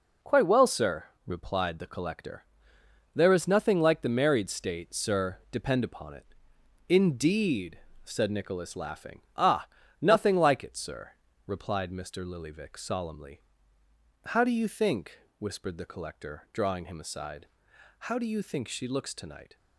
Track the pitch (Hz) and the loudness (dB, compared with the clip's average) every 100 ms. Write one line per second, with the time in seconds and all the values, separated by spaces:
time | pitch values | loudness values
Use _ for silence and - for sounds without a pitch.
0 | _ _ - 285 170 175 254 - 107 78 | _ _ 4 4 8 8 6 4 0 0
1 | - _ - 90 - 95 90 80 85 - | -10 _ -10 -8 -4 -2 -2 -4 -10 -6
2 | 87 80 - - _ _ _ - _ _ | -6 -8 -12 -14 _ _ _ -20 _ _
3 | _ 131 175 185 175 202 - 185 160 165 | _ 4 6 6 4 2 4 4 4 4
4 | 123 120 147 131 95 - 98 85 - - | 0 2 4 2 0 -6 -6 -6 -8 -6
5 | - 98 92 - _ 113 - 131 107 - | 0 0 0 -6 _ -6 0 0 0 -8
6 | 76 69 - - - _ _ _ - 180 | -16 -16 -20 -20 -20 _ _ _ 2 4
7 | 190 120 151 208 202 117 87 - - - | 4 4 2 2 0 0 -4 -14 -20 -20
8 | - - 107 104 - 90 87 - 76 76 | -10 -2 0 0 -4 -8 -8 -8 -10 -10
9 | - - _ - 180 120 - _ _ _ | -14 -18 _ 2 2 2 -4 _ _ _
10 | 165 214 208 185 156 135 - - - 62 | 4 6 6 4 4 2 -4 -12 -12 -12
11 | - _ _ _ - 98 - 101 92 92 | -16 _ _ _ -10 -8 -4 -4 -4 -8
12 | 90 104 90 87 78 78 71 - - 95 | -10 -10 -10 -10 -12 -14 -16 -16 -6 -6
13 | 85 76 69 73 _ _ _ _ _ _ | -6 -12 -16 -20 _ _ _ _ _ _
14 | _ _ - 226 247 233 220 - 214 113 | _ _ -4 0 2 2 -2 0 0 0
15 | - - _ _ 101 - 98 85 85 98 | -6 -20 _ _ -8 -6 -10 -8 -12 -10
16 | 78 - 78 73 _ - 98 90 80 82 | -10 -10 -14 -14 _ -2 -2 -2 -8 -12
17 | 76 - 73 76 - _ _ - - _ | -12 -10 -10 -12 -18 _ _ -20 -20 _
18 | - 240 233 214 - 151 113 - 127 135 | -6 -4 -2 -4 -4 -6 -6 -8 -4 -4
19 | - - 82 71 - _ _ | -6 -12 -14 -16 -20 _ _